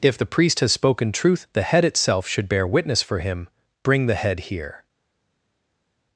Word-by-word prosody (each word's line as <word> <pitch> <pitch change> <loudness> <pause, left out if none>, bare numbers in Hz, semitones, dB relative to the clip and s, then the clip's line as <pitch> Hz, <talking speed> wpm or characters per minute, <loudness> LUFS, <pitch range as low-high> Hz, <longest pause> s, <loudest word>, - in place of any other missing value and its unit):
If 135 -5 +3
the - - -3
priest 165 -2 +2
has 130 -5 +2
spoken 125 -3 +1
truth, 175 - 0
the - - -1
head 170 +1 +3
itself 95 - +1
should 105 - -3
bear 95 -1 0
witness 90 - +1
for - - -5
him... 90 -2 -7 0.3
Bring 135 -1 +2
the 115 - +1
head 95 -4 -3
here!" - - -10
115 Hz, 175 wpm, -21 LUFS, 95-140 Hz, 0.3 s, If